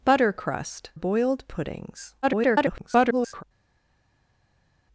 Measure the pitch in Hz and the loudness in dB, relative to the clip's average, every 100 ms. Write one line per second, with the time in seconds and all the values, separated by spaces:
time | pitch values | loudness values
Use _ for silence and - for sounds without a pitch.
0 | - 269 226 190 - 135 - - - - | 4 4 4 0 -6 -6 -8 -14 -18 -6
1 | 180 214 247 262 - - - 50 - - | -2 0 0 -2 -6 -8 -6 -8 -12 -16
2 | - _ 269 202 247 226 285 - - 240 | -20 _ 0 2 4 4 2 -4 2 4
3 | 247 247 240 - - _ _ _ _ _ | 4 2 -2 -8 -18 _ _ _ _ _
4 | _ _ _ _ _ _ _ _ _ | _ _ _ _ _ _ _ _ _